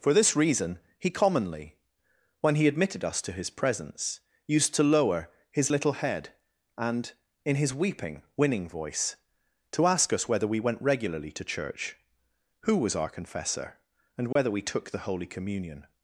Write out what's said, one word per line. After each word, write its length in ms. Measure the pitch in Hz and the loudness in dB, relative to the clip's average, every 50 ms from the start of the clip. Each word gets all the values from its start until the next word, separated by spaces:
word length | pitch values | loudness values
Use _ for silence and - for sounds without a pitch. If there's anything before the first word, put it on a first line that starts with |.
For 140 | - 139 147 | 4 6 6
this 200 | 202 220 - - | 6 6 6 4
reason 440 | 147 156 160 135 - 92 85 90 - _ _ _ | 4 4 4 4 2 0 -4 -4 -8 _ _ _
he 140 | _ - 185 | _ -4 -4
commonly, 640 | - - 208 196 180 135 104 87 80 76 78 80 _ _ _ _ _ _ _ _ _ _ _ _ _ _ | 2 4 4 4 4 2 0 -2 -6 -10 -12 -14 _ _ _ _ _ _ _ _ _ _ _ _ _ _
when 140 | - 156 147 | 2 2 4
he 120 | 151 156 | 6 4
admitted 380 | 147 139 156 190 190 - 92 87 | 4 4 4 0 0 0 -4 -4
us 160 | 82 - - | -4 -4 -4
to 100 | - - | -6 -4
his 200 | 90 92 90 - | -6 -6 -8 -8
presence, 680 | _ - - 135 113 - 78 - - - - - - - _ _ _ _ _ | _ 0 0 0 0 -2 -6 -12 -8 -6 -6 -6 -6 -8 _ _ _ _ _
used 260 | - 151 151 143 - - | 0 2 2 2 2 4
to 100 | - 151 | 4 4
lower 460 | 143 151 156 143 107 87 82 82 - _ _ _ _ | 6 6 6 4 4 2 0 -4 -8 _ _ _ _
his 180 | _ 147 135 - | _ 0 2 2
little 240 | 147 135 - 151 131 | 0 2 2 0 0
head, 360 | - - 135 104 80 - - _ _ _ _ _ _ _ _ _ | 0 -2 -2 -2 -4 -6 -12 _ _ _ _ _ _ _ _ _
and, 340 | - 117 117 117 120 117 - - _ _ _ _ _ _ | -4 -4 -2 -2 -2 -4 -8 -14 _ _ _ _ _ _
in 140 | 151 139 | -2 0
his 160 | 139 151 131 127 | 0 0 -2 0
weeping, 480 | 139 180 208 - - - 82 76 71 _ _ _ | -2 -2 -4 -4 -4 -8 -8 -10 -10 _ _ _
winning 320 | - 147 143 127 101 87 82 | 2 2 2 2 0 -4 -6
voice, 480 | - 80 78 76 - - - - - _ _ _ _ _ _ _ _ _ _ _ | -6 -8 -8 -6 -4 -4 -4 -4 -6 _ _ _ _ _ _ _ _ _ _ _
to 140 | - - 160 | 0 2 2
ask 280 | 180 185 170 - - 110 | 4 4 2 2 2 0
us 140 | 95 - | -2 0
whether 200 | - 113 101 107 | 0 0 0 2
we 120 | 104 110 110 | 0 0 0
went 220 | 107 120 113 110 | 0 -2 -2 0
regularly 500 | 123 139 139 127 113 92 82 78 73 78 | 0 0 0 2 0 -4 -4 -4 -8 -8
to 120 | - - 87 | -10 -10 -8
church, 540 | - - - 78 69 - - - - - _ _ _ _ _ _ _ _ _ _ _ _ _ | -8 -6 -6 -6 -8 -8 -8 -10 -10 -10 _ _ _ _ _ _ _ _ _ _ _ _ _
who 160 | - - 220 | 0 0 2
was 180 | 185 120 95 - | 2 2 0 0
our 140 | 85 80 80 | -2 -2 -4
confessor, 680 | - - 87 - - 85 76 - - - 69 - - _ _ _ _ _ _ _ _ | -6 -10 -12 -8 -8 -8 -6 -6 -6 -6 -8 -12 -14 _ _ _ _ _ _ _ _
and 120 | - 120 117 | -6 -4 0
whether 200 | 131 143 131 120 | 0 0 0 2
we 120 | 101 101 | -2 -2
took 300 | 98 - - 123 - - | -4 -2 -4 -4 -4 -4
the 140 | - 95 - | -10 -8 -4
holy 200 | - 95 90 87 | -4 -4 -4 -4
communion? 600 | - - 92 92 101 101 98 92 82 76 73 71 _ _ _ | -8 -8 -8 -6 -4 -4 -6 -6 -8 -12 -14 -18 _ _ _